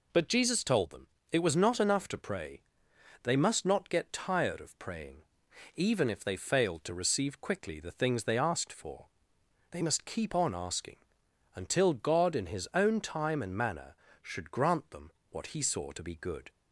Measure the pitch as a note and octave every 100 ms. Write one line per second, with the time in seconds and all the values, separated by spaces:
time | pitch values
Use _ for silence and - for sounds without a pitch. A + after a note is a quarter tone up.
0 | _ E3+ D#3+ A#3 B3 B3 - A#2+ E2+ C2
1 | C2 _ _ E3 E3+ C#3+ G#3 A#3 G#3 G3+
2 | - - - F#2+ D2 C#2 _ _ _ _
3 | - - B2 C3+ F3+ A3+ F3+ G3 - E3+
4 | - - - F3+ A#2+ D#2+ D2+ - - E2
5 | C#2+ C2+ _ _ _ - - - G3 G#3+
6 | C3 G2+ - F#2+ - C#3 G#2+ D#2+ - F2+
7 | F2+ - C#3 - - - - D#2 E2+ -
8 | B2+ A#2+ - A2+ D#3 - - - - -
9 | - _ _ _ _ _ _ F3 E3 -
10 | - - A3 F3 E3 F2 F2+ - - -
11 | _ _ _ _ _ - F#2+ E3+ F#3+ C3
12 | - E3 F3 C#3+ F2+ F#2+ - F3 G#3 A3
13 | - D#3 D#3 D#3 F#2+ F#2+ A#2 D#2 C2+ -
14 | _ - - - D2 - D3+ E3 - D2+
15 | D2 _ _ D#2+ - D#3 C3+ F#2+ C#2 C#2+
16 | E2+ E2 F2+ D2 - _ _